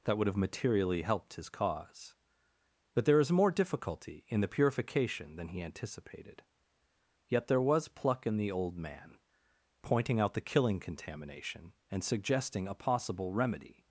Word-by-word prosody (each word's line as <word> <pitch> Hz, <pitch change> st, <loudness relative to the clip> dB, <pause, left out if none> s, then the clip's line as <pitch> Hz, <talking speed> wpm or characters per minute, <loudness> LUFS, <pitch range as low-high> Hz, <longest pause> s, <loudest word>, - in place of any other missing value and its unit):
That 105 Hz, -2 st, +1 dB
would 105 Hz, -1 st, +2 dB
have 100 Hz, 0 st, -1 dB
materially 95 Hz, -3 st, +1 dB
helped -, -, -2 dB
his -, -, -10 dB
cause. -, -, -4 dB, 0.8 s
But -, -, +2 dB
there 150 Hz, 0 st, +8 dB
is 150 Hz, +1 st, +4 dB
more 190 Hz, +3 st, +6 dB
difficulty 185 Hz, +1 st, -3 dB
in 105 Hz, -3 st, +1 dB
the 100 Hz, -, +1 dB
purification 130 Hz, -, +1 dB
than 85 Hz, -1 st, -9 dB
he 90 Hz, +1 st, -7 dB
anticipated. 85 Hz, -2 st, -12 dB, 0.8 s
Yet 120 Hz, -1 st, +1 dB
there 130 Hz, -1 st, +4 dB
was 150 Hz, +4 st, +3 dB
pluck 130 Hz, -2 st, -1 dB
in 110 Hz, -2 st, +1 dB
the 105 Hz, -1 st, -1 dB
old 90 Hz, -2 st, -3 dB
man 80 Hz, -4 st, -11 dB, 0.7 s
pointing 120 Hz, 0 st, +2 dB
out 105 Hz, -1 st, +2 dB
the -, -, -1 dB
killing 120 Hz, -10 st, +2 dB
contamination 75 Hz, -3 st, -10 dB, 0.2 s
and 95 Hz, -1 st, -4 dB
suggesting 105 Hz, 0 st, 0 dB
a 100 Hz, -, -7 dB
possible 100 Hz, -6 st, -1 dB
remedy. 115 Hz, +2 st, -2 dB
105 Hz, 155 wpm, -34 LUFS, 95-130 Hz, 0.8 s, there